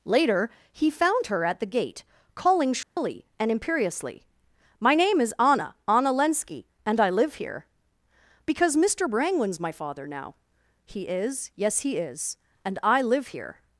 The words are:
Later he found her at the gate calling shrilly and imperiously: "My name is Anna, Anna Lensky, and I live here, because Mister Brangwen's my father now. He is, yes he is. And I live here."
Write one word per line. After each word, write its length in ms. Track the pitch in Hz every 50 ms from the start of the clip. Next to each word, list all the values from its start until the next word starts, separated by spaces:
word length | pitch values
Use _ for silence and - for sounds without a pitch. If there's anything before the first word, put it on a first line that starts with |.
| _
Later 440 | - 196 277 330 254 202 175 208 226 - _ _ _
he 180 | _ - 302 311
found 380 | 294 - 339 359 415 508 466
her 180 | - 208 170 165
at 140 | 170 185 -
the 60 | 226
gate 380 | 196 214 247 175 113 - - _ _ _ _ _ _ _
calling 400 | - - 359 381 359 285 262 254
shrilly 520 | - - _ _ 349 285 175 107 90 - _ _ _
and 120 | 220 226
imperiously: 760 | 226 220 - - 330 311 220 175 - - - 127 - - _ _ _ _ _ _ _ _ _ _ _ _
"My 160 | 214 247 294
name 260 | 320 359 403 427 330
is 100 | 240 220 -
Anna, 380 | - 233 277 277 208 156 - - _ _
Anna 280 | - 208 240 269 269 262
Lensky, 500 | 262 294 311 311 - - - 160 123 - _ _ _ _
and 160 | 214 220 226
I 80 | 214 185
live 260 | 180 202 262 311 -
here, 320 | - 175 - - - - _ _ _ _ _ _ _ _ _ _ _ _ _ _ _ _
because 300 | - 311 - 349 339 277
Mister 320 | 311 339 403 - - 381 302
Brangwen's 500 | 208 226 285 359 392 330 226 196 180 156
my 140 | 170 165
father 340 | 156 - 156 147 139 143 135
now. 300 | 147 143 139 - - - _ _ _ _ _ _ _ _ _ _
He 220 | - - 208 180 -
is, 420 | 180 180 202 254 269 262 - - _
yes 240 | - 196 214 208 -
he 180 | - 277 247 156
is. 400 | 170 143 120 - - - - _ _ _ _ _ _
And 140 | 196 196 - -
I 180 | 208 240 269
live 320 | 269 220 226 190 160 -
here." 300 | - 131 92 65 - _ _ _ _